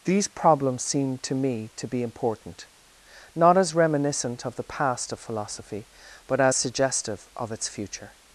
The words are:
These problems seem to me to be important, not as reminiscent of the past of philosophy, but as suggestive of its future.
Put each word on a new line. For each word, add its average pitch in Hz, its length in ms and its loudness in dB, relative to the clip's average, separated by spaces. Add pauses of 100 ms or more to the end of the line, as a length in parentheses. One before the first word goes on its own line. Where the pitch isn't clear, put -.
These 196 220 2
problems 139 540 4
seem 135 380 -2
to - 160 -4
me 127 400 -2
to - 120 -8
be 123 140 -2
important, 110 680 -6 (680)
not 170 220 6
as 175 180 2
reminiscent 143 720 0
of 131 100 -6
the 135 80 -6
past - 480 -4
of 110 80 -8
philosophy, 104 680 -8 (380)
but 131 140 0
as 131 160 6
suggestive 127 840 -2
of 113 140 -8
its - 180 -6
future. - 480 -10 (180)